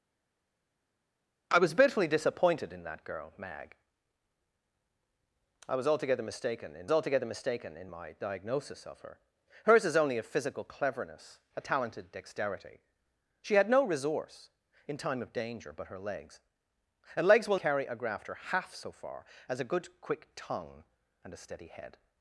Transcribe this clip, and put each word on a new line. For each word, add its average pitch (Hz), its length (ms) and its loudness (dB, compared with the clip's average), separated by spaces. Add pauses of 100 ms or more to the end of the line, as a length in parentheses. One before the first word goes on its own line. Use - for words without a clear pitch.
(1500)
I 175 60 8
was 170 140 6
bitterly 226 340 6
disappointed 147 640 2
in 90 120 -14
that 78 200 -10
girl, 80 320 -10
Mag! 85 400 -12 (1900)
I 131 80 -2
was 127 100 -2
altogether 131 380 2
mistaken 104 540 -6
in 90 120 -12
altogether 139 360 2
mistaken 110 520 -6
in 95 100 -12
my 85 240 -12
diagnosis 104 760 -6
of 73 140 -14
her. - 200 -18 (440)
Hers 214 220 8
is 151 100 0
only 143 220 4
a 107 60 -2
physical 123 420 -4
cleverness, 117 760 -6 (160)
a - 60 -8
talented 117 500 -4
dexterity. 98 680 -8 (640)
She - 120 0
had 202 160 8
no 262 160 6
resource 147 640 -4 (360)
in 143 120 -6
time 135 240 -2
of 101 100 -8
danger 113 400 -6
but 82 160 -10
her 95 100 -12
legs. 92 440 -10 (720)
And 165 100 0
legs 214 220 8
will 196 100 2
carry 143 280 0
a 120 120 -8
grafter 104 380 -4
half - 380 -6
so - 200 -12
far 67 320 -12 (240)
as 127 100 -4
a 131 60 -2
good, 175 240 -2 (100)
quick - 340 -6
tongue 78 500 -8 (420)
and 87 80 -12
a 87 40 -14
steady 85 300 -14
head. - 300 -16 (220)